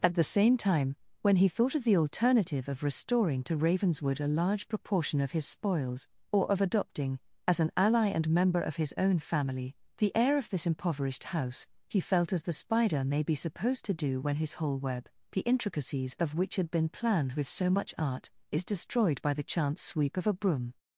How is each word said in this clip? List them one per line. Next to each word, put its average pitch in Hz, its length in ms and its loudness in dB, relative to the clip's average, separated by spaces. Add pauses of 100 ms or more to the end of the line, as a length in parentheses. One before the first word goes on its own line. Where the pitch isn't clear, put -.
At 175 120 2
the 175 80 4
same 226 340 4
time, 147 380 0 (260)
when 202 140 4
he 190 120 6
thought 240 280 0
of 269 80 0
the 214 140 4
alternative 170 680 2
of 139 140 -6
restoring 147 640 0
to 165 120 -2
Ravenswood 160 640 0
a 147 80 -2
large 175 400 0
proportion 165 540 -2
of 135 120 -2
his 160 140 0
spoils, 139 600 -4 (240)
or 202 200 2
of 185 80 0
adopting, 160 600 -2 (280)
as 180 120 2
an 160 180 2
ally 220 300 4
and 165 200 0
member 175 320 2
of 165 180 -4
his 156 200 -2
own 185 220 2
family, 131 560 -4 (220)
the 208 180 0
heir 277 240 2
of 254 100 -8
this - 160 -2
impoverished 143 600 -2
house, 131 420 -4 (200)
he 208 120 0
felt 175 340 0
as 170 100 -2
the 170 100 -4
spider 190 500 0
may 143 180 0
be 156 140 0
supposed 208 500 -4
to 202 80 -2
do 135 280 -2
when 143 160 -2
his 151 160 -2
whole 143 240 -2
web, 131 320 -4 (240)
the - 80 0
intricacies 147 800 -2
of 151 140 -2
which 180 200 -2
had 175 160 -2
been 160 160 0
planned 160 460 0
with 143 160 -2
so 180 200 0
much 196 280 0
art, 131 340 -4 (220)
is 175 100 0
destroyed 196 580 0
by 147 120 0
the 143 100 -2
chance 147 380 0
sweep 147 340 -2
of 185 120 -2
a 208 60 2
broom. 135 420 -2 (220)